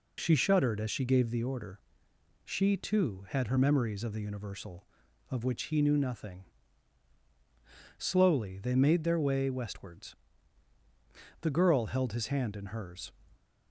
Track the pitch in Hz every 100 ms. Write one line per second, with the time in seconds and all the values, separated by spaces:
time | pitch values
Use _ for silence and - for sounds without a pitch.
0 | _ - - 156 - 196 131 104 110 -
1 | 127 131 117 117 123 131 95 98 _ _
2 | _ _ _ _ - - 196 196 - 214
3 | 143 95 98 135 113 127 139 147 117 101
4 | 110 107 104 101 101 98 107 87 _ _
5 | _ _ _ 127 123 123 - 156 147 147
6 | 135 123 101 92 - _ _ _ _ _
7 | _ _ _ _ _ _ _ - - _
8 | - 180 185 143 101 95 113 127 139 170
9 | 160 170 143 135 135 127 117 - 90 85
10 | - - _ _ _ _ _ _ _ _
11 | _ - - - 160 143 180 139 104 131
12 | 127 113 - 139 120 101 98 113 90 90
13 | - - - - _ _ _